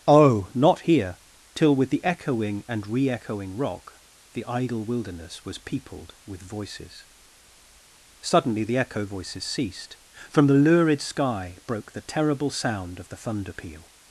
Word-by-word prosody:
oh 140 - +8
not 160 +8 +5
here," 125 - +2 0.4
till 150 -3 +5
with 130 -1 +1
the 145 - -1
echoing 115 - -2
and 110 -4 -6
re 130 +5 +1
echoing 105 -5 -7
rock, - - -6 0.3
the 120 - -8
idle 120 -1 -3
wilderness 95 -8 -7
was - - -9
peopled - - -10
with 100 -2 -14
voices. 100 +1 -12 1.2
Suddenly 110 0 +2
the 120 +3 -1
echo 115 -5 -2
voices 95 -3 -9
ceased. - - -5 0.3
From 150 -2 +6
the 140 - +6
lurid 155 +1 +6
sky 100 - -3
broke 115 -4 -7
the - - -11
terrible 150 -2 -1
sound 100 -9 -4
of 95 - -16
the - - -13
thunder 105 -5 -7
peal. 80 -2 -16
120 Hz, 150 wpm, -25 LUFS, 100-140 Hz, 1.2 s, oh